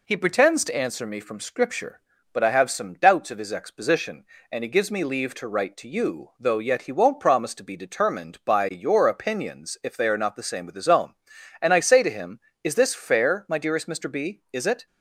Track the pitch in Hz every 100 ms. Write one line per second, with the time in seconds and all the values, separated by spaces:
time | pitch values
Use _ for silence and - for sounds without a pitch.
0 | _ 208 180 - 302 320 - 131 127 -
1 | 113 104 - 107 - - 240 - - -
2 | _ _ _ 123 113 131 127 - 101 85
3 | 180 180 - 107 101 98 - - 110 165
4 | - 78 _ - _ 117 117 180 202 202
5 | 143 131 131 - 120 104 98 - 117 139
6 | 117 80 69 _ 123 110 113 123 - 135
7 | 247 277 165 127 113 - 98 95 92 -
8 | 208 113 82 - - 104 98 92 120 214
9 | 131 101 - 214 107 69 80 - 127 -
10 | 113 107 107 - - 101 87 95 139 165
11 | 82 _ _ - - - 165 180 - 262
12 | 185 107 87 - _ _ 160 151 262 -
13 | - 120 127 196 - 156 156 156 - 160
14 | 151 143 151 208 _ 127 160 247 - _